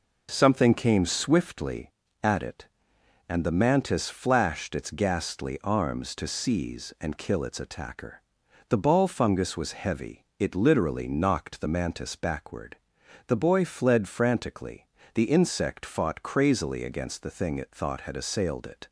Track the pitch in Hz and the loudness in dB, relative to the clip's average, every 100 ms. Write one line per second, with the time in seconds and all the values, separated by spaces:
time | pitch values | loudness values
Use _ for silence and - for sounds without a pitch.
0 | _ _ - - 135 131 120 113 120 104 | _ _ -10 4 4 6 4 6 4 4
1 | 87 - - 165 - - 69 60 - _ | 4 -2 2 2 2 -8 -6 -6 -12 _
2 | _ _ 107 98 60 - - _ _ _ | _ _ 0 0 -2 -12 -20 _ _ _
3 | _ _ - 87 80 85 120 139 - 85 | _ _ -2 0 2 4 4 4 2 -2
4 | - - 123 127 92 76 - 73 - 78 | -2 -6 2 4 4 -2 -6 -8 -8 -2
5 | 101 87 - - 67 67 - 107 78 62 | 0 0 -4 -6 -6 -6 -2 0 0 -4
6 | 64 - - - - 104 60 60 - - | -8 -8 -6 -4 -2 0 -2 -8 -14 -8
7 | 80 76 - 95 64 - 71 - 62 - | -8 -6 -2 -2 -2 -8 -12 -10 -12 -12
8 | 55 - _ _ _ _ _ 113 110 175 | -16 -18 _ _ _ _ _ 0 4 4
9 | 190 - 113 95 92 - 76 - 101 80 | 2 2 2 2 0 -4 -6 -4 -4 -4
10 | 57 - _ _ 98 90 123 147 80 62 | -8 -14 _ _ -2 4 4 4 2 -2
11 | 64 71 95 78 - - - 87 87 - | -4 0 2 0 -4 -8 -4 0 -2 -4
12 | 65 - 87 76 - 58 55 - _ _ | -10 -6 -4 -4 -8 -14 -14 -20 _ _
13 | _ - - 117 160 190 175 - 127 117 | _ -20 -4 0 4 2 0 0 4 4
14 | 95 - 120 117 - - 60 - _ _ | 2 0 0 2 -4 -10 -14 -14 _ _
15 | - - 113 156 175 - 71 - - - | -4 0 4 4 4 0 -4 -4 -10 -2
16 | 82 - - 135 143 117 73 64 62 67 | -2 -4 -4 2 2 2 -2 -4 -6 -6
17 | 65 - - - 87 69 65 - 76 67 | -8 -8 -12 -6 -4 -4 -8 -6 -6 -6
18 | - 67 - - 90 65 60 - - | -8 -8 -6 -2 -2 -4 -10 -18 -20